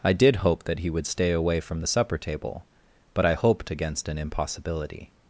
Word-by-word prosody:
I 95 - +5
did 130 +6 +7
hope 85 -3 +2
that 85 - -3
he 85 +1 -3
would 80 -2 -3
stay 85 +3 +1
away 85 0 +1
from 80 0 -7
the 80 - -4
supper 115 -5 +2
table, 75 -1 -7 0.5
but 95 - +3
I 85 - +5
hoped 115 +7 +2
against 80 -3 -4
an 75 - -4
impossibility. 75 +1 -6
85 Hz, 205 wpm, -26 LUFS, 80-90 Hz, 0.5 s, did